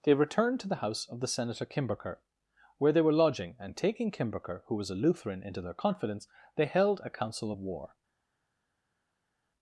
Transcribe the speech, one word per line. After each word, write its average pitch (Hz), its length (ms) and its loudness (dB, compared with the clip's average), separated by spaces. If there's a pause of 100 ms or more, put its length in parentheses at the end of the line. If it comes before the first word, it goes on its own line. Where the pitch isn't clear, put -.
They 147 120 8
returned 220 460 2
to 196 60 -10
the 196 140 -4
house 110 260 -4
of 120 120 -12
the 127 80 -2
Senator 120 380 -4
Kimberker, 107 560 -4 (580)
where 147 120 6
they 160 120 6
were 156 100 6
lodging, 147 460 2
and 98 180 -12
taking 214 340 0
Kimberker, 95 540 -4
who - 80 -4
was 104 160 -4
a 95 60 -4
Lutheran, 107 480 0
into 95 180 -8
their 87 140 -8
confidence, 113 520 -4 (280)
they 156 100 2
held 196 380 2
a - 80 -8
council 110 400 -6
of 104 80 -4
war. 95 400 -8 (1600)